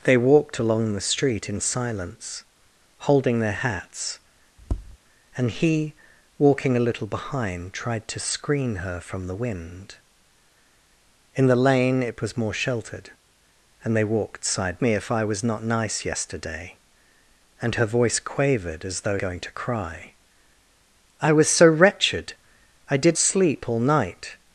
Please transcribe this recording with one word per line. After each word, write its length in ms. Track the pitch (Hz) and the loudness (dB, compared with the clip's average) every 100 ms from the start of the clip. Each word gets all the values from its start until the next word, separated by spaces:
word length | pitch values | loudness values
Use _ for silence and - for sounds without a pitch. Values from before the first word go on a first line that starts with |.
They 140 | - 127 | 6 4
walked 400 | 123 147 147 - | 8 6 4 -2
along 360 | 113 110 113 | 0 2 0
the 80 | 101 | -2
street 460 | - - 139 104 - | -4 -2 0 -2 -4
in 120 | 101 | -4
silence, 840 | - 127 120 107 90 - - - - _ _ _ _ _ | -4 -2 -4 -6 -8 -12 -14 -14 -16 _ _ _ _ _
holding 400 | - 143 131 117 | 2 4 4 0
their 200 | 107 101 | 0 -2
hats, 600 | 127 92 - - - - _ _ _ _ - - - - _ _ _ - | -4 -4 -10 -10 -10 -10 _ _ _ _ -8 -8 -8 -20 _ _ _ -4
and 140 | 123 | -4
he, 440 | - 170 156 151 - - _ _ - | 0 0 2 -2 -10 -20 _ _ 2
walking 380 | 143 135 139 123 | 4 4 2 2
a 100 | 120 | 0
little 220 | - 104 | -2 -6
behind, 680 | 98 - 139 107 87 90 | -6 -6 -4 -4 -6 -10
tried 340 | - 120 113 - | -8 -6 -6 -6
to 120 | 104 | -10
screen 560 | - - - 143 127 101 | -8 -6 -2 -2 -2 -4
her 240 | 92 87 | -6 -8
from 280 | - 95 92 | -8 -8 -8
the 80 | 92 | -6
wind. 600 | 123 92 82 90 98 - _ _ _ _ _ _ _ _ _ _ _ _ _ | -6 -6 -10 -16 -18 -20 _ _ _ _ _ _ _ _ _ _ _ _ _
In 140 | - 131 | 2 4
the 80 | 123 | 6
lane 460 | 131 131 127 131 | 4 4 2 0
it 200 | 120 107 | -2 -4
was 160 | 113 - | -6 -2
more 160 | 110 | -4
sheltered, 560 | 101 - 120 - 98 - - _ _ _ _ _ _ | -2 -4 -4 -8 -16 -16 -20 _ _ _ _ _ _
and 100 | 117 | 0
they 100 | 110 | 0
walked 420 | 107 110 92 - - | 2 0 -2 -6 -6
side 340 | - 92 85 | -2 -4 0
me 120 | 123 | 0
if 180 | 104 - | 0 0
I 120 | 117 | -2
was 200 | 107 101 | -2 -2
not 200 | 117 110 | -2 -2
nice 400 | 113 113 107 - | -2 -2 -2 -4
yesterday;" 720 | 87 - - 85 82 80 87 - _ _ _ _ _ _ _ _ | -6 -6 -8 -10 -10 -10 -14 -18 _ _ _ _ _ _ _ _
and 140 | 120 107 | -4 -2
her 100 | 110 | 0
voice 320 | 120 117 - | 2 0 0
quavered 680 | - - 139 127 87 80 | -6 -2 0 0 -2 -10
as 180 | 95 92 | -8 -6
though 180 | 107 | -4
going 260 | 98 95 90 | -4 -4 -8
to 100 | - | -12
cry." 600 | - - 117 85 80 - _ _ _ _ _ _ _ _ _ _ _ | -10 -6 -4 -6 -10 -18 _ _ _ _ _ _ _ _ _ _ _
I 120 | 151 | 4
was 160 | 156 147 | 4 4
so 160 | - | 8
wretched! 720 | 165 156 190 - - 85 - - _ _ _ _ - | 8 8 4 4 -2 -2 -8 -16 _ _ _ _ -4
I 60 | |
did 220 | 139 160 160 | 2 4 4
sleep 500 | - 196 180 123 - | 0 2 2 0 -4
all 140 | 117 | 0
night." 560 | 123 151 92 - - - _ | 2 2 0 -6 -18 -20 _